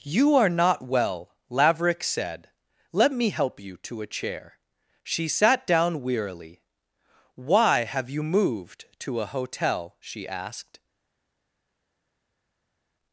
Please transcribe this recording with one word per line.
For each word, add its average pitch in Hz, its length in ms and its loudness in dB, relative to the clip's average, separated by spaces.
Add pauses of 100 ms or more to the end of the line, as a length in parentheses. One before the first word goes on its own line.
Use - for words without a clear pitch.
"You 240 300 4
are 240 160 6
not 175 320 2
well," 113 540 0 (120)
Laverick 160 560 4
said. 85 460 -6 (440)
"Let 233 180 4
me 240 200 0
help 139 280 -2
you 98 200 -12
to 110 220 -10
a 107 60 -6
chair." - 500 -8 (460)
She - 240 -4
sat 240 400 2
down 165 360 2
wearily. 95 600 -4 (720)
"Why 147 500 2
have 127 240 -6
you 143 140 -4
moved 156 640 -2 (140)
to 117 220 -4
a 104 40 -2
hotel?" 123 760 -4
she - 260 -12
asked. 95 540 -12 (2250)